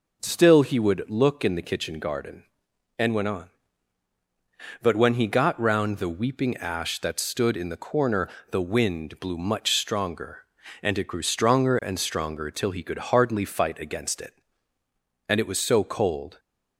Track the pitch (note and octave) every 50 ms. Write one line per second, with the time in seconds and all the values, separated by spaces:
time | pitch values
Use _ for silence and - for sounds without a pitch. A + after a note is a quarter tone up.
0 | _ _ _ _ - - - - F3 E3+ E3 D3+ C3+ C#3 C#3+ A#2+ G#2+ G2+ G2 F2
1 | - - A2 A2 C3+ C#3+ C#3 - - G#2 F2+ E2+ E2 - - - - - D#2+ D#2
2 | - E2+ C#2+ C#2 C#2 - E2 E2 _ _ _ _ _ _ _ _ _ _ _ -
3 | A#2 A#2 A2+ G#2+ G2 G#2 G#2 F2 F2+ F2+ _ _ _ _ _ _ _ _ _ _
4 | _ _ _ _ _ _ _ _ _ _ _ _ - - - - - A#2 G#2 G#2+
5 | A#2+ A#2+ A#2+ B2 A#2 G2+ - B2+ C#3 E3+ - - A2+ A2 G#2+ G#2+ G#2+ G#2+ G2+ F#2+
6 | G2 F2 E2 F2 A#2 C3+ C#3 - C#3 B2+ A2+ - F2 F2 E2+ E2+ E2 - - -
7 | - E2+ E2 - - - - - A#2+ A#2 - E2 F2 F2 E2+ - - - - D3+
8 | C#3+ B2 G#2+ F#2+ F2 - - - - _ - F#2+ F2+ F2 G2+ A#2+ A#2 G2+ F2 D#2+
9 | D#2+ D2+ - _ - F#2 F2 E2 F2 G2+ A2 G2+ _ - - - - - A2+ G2+
10 | G2 F2+ D#2+ - - - - - - _ _ _ _ - - - - G#2 G2 G2+
11 | F2+ - - F2 E2 - - - A2 A2+ B2+ C3+ C3 C3 B2+ A#2 - G2 F#2+ -
12 | - - - F2 D#2 D#2 D#2 D2+ D#2 D2+ - - - G2+ F2+ F2 E2 - D#2+ -
13 | - - - B2 B2 A#2 A2+ G#2 G2 - - - E2+ D#2+ D#2+ - D#2 D2+ - D#2+
14 | D2 - - - - - _ _ _ _ _ _ _ _ _ _ _ _ _ _
15 | _ _ _ _ _ - G#2+ G#2+ G#2+ F2+ F#2+ - - - B2+ A2 F#2+ - - -
16 | A2 F2+ D#2+ C#2+ C#2+ D2+ - _ _ _ _ _ _ _ _